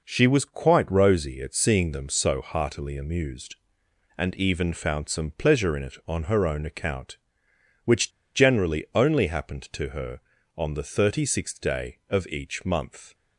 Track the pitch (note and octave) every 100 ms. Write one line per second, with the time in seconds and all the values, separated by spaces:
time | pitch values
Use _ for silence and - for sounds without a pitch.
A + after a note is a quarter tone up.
0 | - - B2 C#3 - - D#3+ E3+ - F#2+
1 | G2+ F2+ C#2+ C2 C2 - - G2+ F2 C#2+
2 | C#2 - - C2+ - E2 C#2+ - C#2+ C#2+
3 | C#2+ F2 D2 B1 - - _ _ _ _
4 | _ - F#2 - F#2+ E2+ F2 E2 E2 D2+
5 | C#2+ - D#2 - D3 C#3+ F#2 C#2+ C2+ -
6 | - E2 D#2+ A2 F2 D2+ D2+ - D#2+ C2+
7 | - - _ _ _ _ _ _ - A2+
8 | - _ _ - C3 A#2+ F2 D#2 - G2+
9 | C#3 D3+ F2 D#2+ - C#2 - - C#2 C2+
10 | B1 B1+ _ _ _ - D#2 D2 D2 -
11 | G#2 D#3 C#3+ - - - F2 C2 B1 -
12 | _ G2 E2+ C#2+ C#2 - F#2 E2+ B1+ -
13 | - _ _